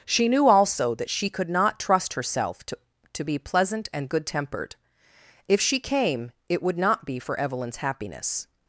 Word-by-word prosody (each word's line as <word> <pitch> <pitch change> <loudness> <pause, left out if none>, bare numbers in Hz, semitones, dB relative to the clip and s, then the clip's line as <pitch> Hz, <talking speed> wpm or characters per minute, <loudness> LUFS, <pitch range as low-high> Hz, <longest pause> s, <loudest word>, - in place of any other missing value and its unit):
She 235 -1 +3
knew 270 +2 +5
also 195 - +5
that - - -6
she 200 - 0
could 185 -3 -5
not 185 +5 +2
trust 185 -2 +2
herself 130 -1 -3
to - - -8 0.4
to - - -5
be 150 -2 -2
pleasant 190 +7 0
and 145 -2 -6
good 155 +2 -2
tempered. 145 -1 -5 0.7
If 200 +1 +5
she 265 +4 +3
came, 155 - -1 0.2
it 175 -1 -1
would 180 -1 -1
not 200 +5 +2
be 130 -2 -6
for 125 - -6
Evelyn's 125 -4 -4
happiness. 125 - -4
175 Hz, 180 wpm, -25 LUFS, 135-200 Hz, 0.7 s, knew